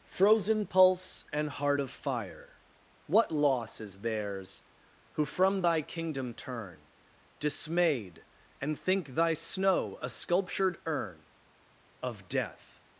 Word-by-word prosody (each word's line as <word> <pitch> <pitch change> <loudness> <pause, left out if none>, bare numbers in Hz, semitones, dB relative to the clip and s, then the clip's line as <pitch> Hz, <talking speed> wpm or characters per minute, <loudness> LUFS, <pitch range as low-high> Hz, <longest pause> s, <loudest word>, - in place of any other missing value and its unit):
frozen 215 +1 +3
pulse 185 -1 +4
and 150 0 -2
heart 145 0 0
of 135 -3 -3
fire, - - -7 0.4
What 210 +3 +3
loss 135 -9 0
is 100 -2 -8
theirs 100 -4 -5 0.5
who 150 - -1
from 190 +5 +1
thy 170 -3 +2
kingdom 145 -7 -6
turn 115 -9 -8 0.6
Dismayed, 150 - +2 0.4
and 150 +2 -2
think 185 -5 -1
thy 165 +5 +1
snow 185 +4 +1
a - - -4
sculptured 185 0 +3
urn 160 -2 -4 0.8
Of - - -7
death! - - -4
155 Hz, 115 wpm, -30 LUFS, 130-185 Hz, 0.8 s, pulse